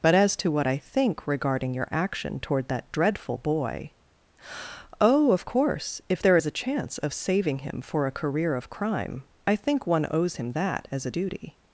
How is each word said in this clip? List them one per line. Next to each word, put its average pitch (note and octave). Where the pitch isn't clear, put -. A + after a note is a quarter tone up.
"But E3
as G3+
to E3+
what D3
I C3
think -
regarding C3
your B2+
action -
toward C3+
that -
dreadful D#3+
boy.... D3+
Oh, C4+
of F#3
course, -
if F3+
there F#3
is D#3
a D3+
chance -
of D3
saving F#3
him C3
for C#3
a C3
career D3+
of B2
crime, D#3
I G#3
think -
one D#3+
owes E3+
him A#2+
that D#3
as C3+
a B2+
duty. -